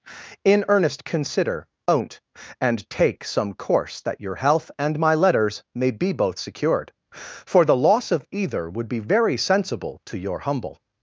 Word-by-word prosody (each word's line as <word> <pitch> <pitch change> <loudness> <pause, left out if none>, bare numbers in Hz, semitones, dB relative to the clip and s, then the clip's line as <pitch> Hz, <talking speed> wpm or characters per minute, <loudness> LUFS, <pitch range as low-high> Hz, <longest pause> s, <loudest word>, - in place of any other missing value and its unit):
In 200 0 +5
earnest 190 -7 +3
consider 150 0 -2 0.2
on't, - - 0 0.4
and 115 -5 -1
take - - +1
some 100 -2 -2
course - - -1
that - - -5
your 95 -2 -7
health 150 +4 +1
and 150 +1 -1
my 160 0 +4
letters 155 - +3
may 130 +1 +1
be 180 - -1
both - - -1
secured, - - -2 0.2
for 180 -3 +1
the 150 - +5
loss 210 - +3
of 150 - 0
either 190 - -3
would 115 +6 -6
be 120 +1 -3
very 220 - +2
sensible 195 0 -1
to 110 - -8
Your 95 +1 -5
humble. 140 -4 -5
150 Hz, 165 wpm, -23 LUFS, 115-190 Hz, 0.4 s, In